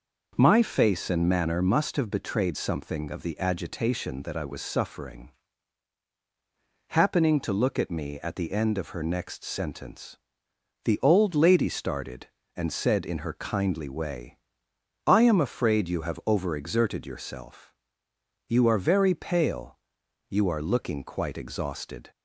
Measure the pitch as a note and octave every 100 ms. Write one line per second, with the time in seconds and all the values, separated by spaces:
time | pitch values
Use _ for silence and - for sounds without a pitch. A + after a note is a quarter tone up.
0 | _ _ _ - C3+ A3+ A3+ - A2 F#2
1 | - E2+ E2+ F#2 E2 E2+ F#2 B2+ - -
2 | A2 G2 - A2+ F#2 D#2 - D#2+ - D#2+
3 | D2+ D2+ E2 D#2 F#2 F2+ F2 - A#2 B2
4 | - C2+ D#2 D#2+ C#2+ C#2 - C3 G#2 -
5 | C#2 A#1 B1+ _ _ _ _ _ _ _
6 | _ _ _ _ _ _ _ _ _ D#3+
7 | F#3+ F3 D#3+ D3+ - G2 B2+ - F2+ E2
8 | C#2+ C#2+ E2 - E2 G2 A2 G2 E2 F2
9 | D#2+ F2+ - - - - E2 - B1 -
10 | - - _ _ _ _ _ _ - G#2
11 | C3+ F#3 G#3 D#3 E3+ F#3 A#2 - F2+ C#2+
12 | B1+ B1+ - _ _ - E2 - A#2+ G#2
13 | - E2 D#2+ - - G2+ G2 E2 C#2+ C#2
14 | D2+ B1+ A#1+ _ _ _ _ _ _ _
15 | - G3 A#3+ G3+ C3+ - A#2 G#2+ E2+ F2
16 | D#2 D#2+ - G#2+ F2+ D2+ D2+ A2+ A2+ D#2
17 | C#2 B1 - C2 A#1 - - _ _ _
18 | _ _ _ _ _ A#2+ A#2 A2 G2 G3
19 | F#3+ F3+ - F3 C3+ C2 A#1 _ _ _
20 | _ _ _ G2 G2 D#2 D#2 A#2+ - D2
21 | - - D#2+ D2 C2 - D2+ C#2 - B1+
22 | - _